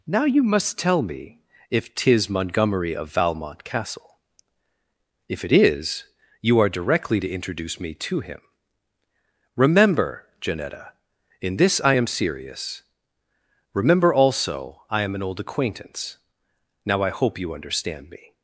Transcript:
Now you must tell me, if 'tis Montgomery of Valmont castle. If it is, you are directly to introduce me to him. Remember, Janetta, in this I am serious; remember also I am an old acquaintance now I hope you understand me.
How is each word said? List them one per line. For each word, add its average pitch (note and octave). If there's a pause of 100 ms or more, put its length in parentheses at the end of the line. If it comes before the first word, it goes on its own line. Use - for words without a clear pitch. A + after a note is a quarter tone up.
Now G#3+
you C#4+
must G#3
tell F3
me, D2 (280)
if -
'tis A2+
Montgomery F#2+
of D2+
Valmont D#2+
castle. - (1120)
If -
it F#2
is, F#2+ (360)
you A#2
are G#2
directly G2+
to F#2
introduce E2+
me E2
to -
him. - (1120)
Remember, C#3 (140)
Janetta, D#2 (460)
in F#2
this F3+
I C#3
am B2
serious; C2+ (920)
remember E3
also F2+
I G#2+
am G2
an G2
old F#2+
acquaintance - (680)
now G2
I F#2+
hope A2
you E2+
understand D2
me. - (120)